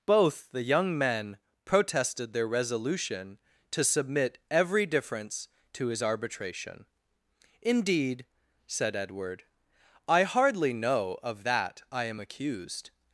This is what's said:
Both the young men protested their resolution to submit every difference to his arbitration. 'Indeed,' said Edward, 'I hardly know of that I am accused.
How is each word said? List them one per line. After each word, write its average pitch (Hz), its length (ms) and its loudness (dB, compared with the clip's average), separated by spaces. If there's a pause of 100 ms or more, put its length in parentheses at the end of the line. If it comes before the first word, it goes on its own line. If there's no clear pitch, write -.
Both 196 440 4
the 127 140 -4
young 160 340 2
men 110 400 -2 (280)
protested 131 680 0
their 113 140 0
resolution 113 920 -4 (320)
to 156 120 0
submit 135 560 0 (100)
every 180 360 2
difference 127 640 -4 (260)
to 127 140 -2
his 117 160 -2
arbitration. 107 800 -4 (760)
'Indeed,' 170 640 2 (420)
said 110 280 -2
Edward, 95 480 -6 (640)
'I 170 160 6
hardly 196 500 2
know 113 500 0
of 110 200 -8
that 113 480 -2
I 123 140 -2
am 110 140 -6
accused. 104 720 -8 (240)